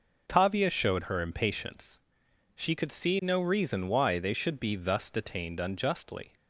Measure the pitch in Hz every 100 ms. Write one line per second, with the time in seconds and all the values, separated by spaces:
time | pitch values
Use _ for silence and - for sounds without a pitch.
0 | _ _ - 180 196 208 190 - 107 92
1 | - 95 85 - 110 - - - - -
2 | _ _ _ _ _ - - 160 151 -
3 | 175 190 185 185 175 208 165 95 92 120
4 | 127 87 92 107 - 147 110 101 87 98
5 | - 113 - 95 85 85 90 95 131 170
6 | - 95 - _